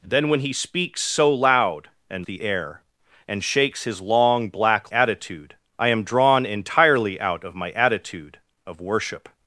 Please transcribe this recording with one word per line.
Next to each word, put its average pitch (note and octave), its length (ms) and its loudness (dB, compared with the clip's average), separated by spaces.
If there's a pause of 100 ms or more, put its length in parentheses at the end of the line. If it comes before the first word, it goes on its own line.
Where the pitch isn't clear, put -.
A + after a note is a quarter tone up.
Then C#3 260 0
when D3 120 2
he C3+ 120 -6
speaks - 480 -6
so D3 300 2
loud B2 580 2 (200)
and F#2 180 -10
the F#2+ 180 -10
air E2+ 400 -6 (460)
and G2+ 160 -6
shakes - 400 0
his G#2 160 -6
long A#2 480 2
black G#2+ 440 0
attitude G2+ 680 -4 (240)
I A#2 100 0
am A2+ 140 0
drawn B2+ 420 4
entirely G#2+ 760 2
out F2 240 -4
of F2 120 -12
my F2 160 -8
attitude G2 680 -2 (260)
of E2+ 140 -14
worship." F#2+ 500 -6 (180)